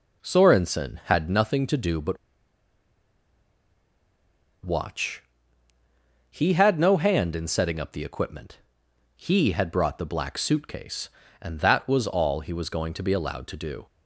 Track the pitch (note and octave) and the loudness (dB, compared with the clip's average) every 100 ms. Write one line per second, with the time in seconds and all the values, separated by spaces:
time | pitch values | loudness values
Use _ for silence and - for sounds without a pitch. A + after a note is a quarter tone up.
0 | _ _ - F3+ F#3+ A2 F2 - C#2 - | _ _ 0 6 8 6 4 -4 -6 -10
1 | - E2+ D#2+ G2+ A2 C#3 C3 D3 F2 D#2+ | 0 0 2 0 2 -2 0 -2 0 -2
2 | D2 - _ _ _ _ _ _ _ _ | -2 -6 _ _ _ _ _ _ _ _
3 | _ _ _ _ _ _ _ _ _ _ | _ _ _ _ _ _ _ _ _ _
4 | _ _ _ _ _ _ F2 D#2+ - - | _ _ _ _ _ _ -4 -2 -4 -6
5 | - - _ _ _ _ _ _ _ _ | -8 -8 _ _ _ _ _ _ _ _
6 | _ _ _ - F3 F3 G#3 E3+ F3 F#3+ | _ _ _ -2 0 4 4 4 2 4
7 | F#3+ F3 F2 D#2+ E2 - F2 D#2+ D2 D2+ | 2 2 0 -2 -2 -2 -2 -2 -6 -8
8 | D2 - F2 D2 - - _ _ _ _ | -8 -6 -6 -6 -16 -20 _ _ _ _
9 | _ _ - G3 C3 E2 F2+ F#2 D2+ - | _ _ 0 2 2 0 0 0 0 -2
10 | D#2+ D#2+ C#2 - - D3+ - - - - | -6 -4 -6 -6 -2 -2 -2 -14 -12 -14
11 | - _ - _ F#2+ D#2+ F#2 B2+ - C3+ | -14 _ -20 _ -10 0 2 2 2 0
12 | G#2 F2 D2+ D2 D#2+ E2+ E2 E2 D#2+ D#2+ | 0 0 0 -2 -4 -6 -4 -4 -4 -4
13 | F#2+ F#2+ D2 - D2 D2+ D#2+ B1+ - _ | -2 0 -2 -8 -12 -10 -8 -8 -14 _